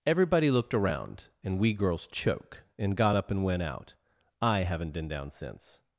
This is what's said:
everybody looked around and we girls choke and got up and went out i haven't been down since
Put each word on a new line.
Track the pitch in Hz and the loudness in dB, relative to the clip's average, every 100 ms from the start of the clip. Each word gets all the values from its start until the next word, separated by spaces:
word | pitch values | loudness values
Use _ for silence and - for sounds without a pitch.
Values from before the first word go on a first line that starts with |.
everybody | - 165 180 170 151 | 0 2 4 4 4
looked | 123 - | 2 2
around | 117 98 71 50 50 - _ | 0 2 0 -6 -14 -18 _
and | 98 95 | -4 2
we | 113 | 2
girls | 104 98 82 - | 2 0 0 -4
choke | - - - - - _ | -2 0 -2 -6 -20 _
and | - 101 98 | -4 -2 2
got | 107 | 4
up | 104 - | 2 0
and | 98 | -2
went | 95 90 | 0 0
out | 82 64 - _ _ _ _ _ | -4 -6 -14 _ _ _ _ _
i | 117 104 | 0 0
haven't | 90 82 82 | 0 -2 -4
been | 80 80 | -6 -6
down | 73 71 | -6 -8
since | - 67 50 - - _ | -10 -12 -12 -20 -20 _